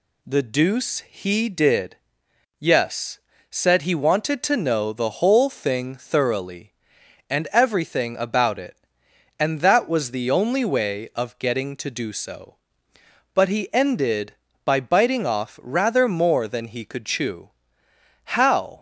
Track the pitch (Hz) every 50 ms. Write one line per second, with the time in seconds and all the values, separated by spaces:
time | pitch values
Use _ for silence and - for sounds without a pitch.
0 | _ _ _ _ _ 127 131 143 123 113 107 143 156 185 208 254 - - - -
1 | - _ - - - 196 202 220 226 233 185 - 156 139 120 104 92 92 - _
2 | _ _ _ _ _ _ _ _ _ _ _ _ 147 165 165 139 98 - - -
3 | - - - _ _ _ _ _ _ _ - - - 180 175 180 143 180 180 147
4 | 135 156 180 214 214 - 285 247 - - 294 254 170 131 117 110 107 107 110 117
5 | 117 110 - - 175 190 208 233 269 277 - - - 139 127 127 127 127 131 131
6 | - - - 151 139 123 110 101 92 92 90 87 90 _ _ _ _ _ _ _
7 | _ _ _ _ _ _ 135 147 160 - - 226 262 240 220 185 151 - - 139
8 | 120 117 117 - 120 117 - 127 123 113 104 92 90 90 _ _ _ _ _ _
9 | _ _ _ _ _ _ _ _ 151 160 160 147 147 185 220 247 220 - 165 160
10 | 143 120 123 127 123 120 135 175 208 233 254 269 254 196 143 120 107 101 101 104
11 | 113 - _ 117 123 117 _ _ - 123 120 131 135 139 139 - - 147 120 123
12 | 117 107 104 - - - 92 92 92 - _ _ _ _ _ _ _ _ _ _
13 | _ _ _ _ _ _ _ 190 190 185 202 214 - - - 247 277 285 262 165
14 | 139 120 110 104 104 107 _ _ _ _ _ _ _ - 139 139 127 - 175 190
15 | 226 240 262 254 190 127 110 104 110 - - - - 120 131 170 196 226 220 254
16 | 254 233 185 165 170 175 156 131 113 107 123 117 117 113 104 120 107 _ - 123
17 | 110 - - - 147 117 90 85 92 _ _ _ _ _ _ _ _ _ _ _
18 | _ _ _ _ _ - - 226 254 277 208 117 92 87 - -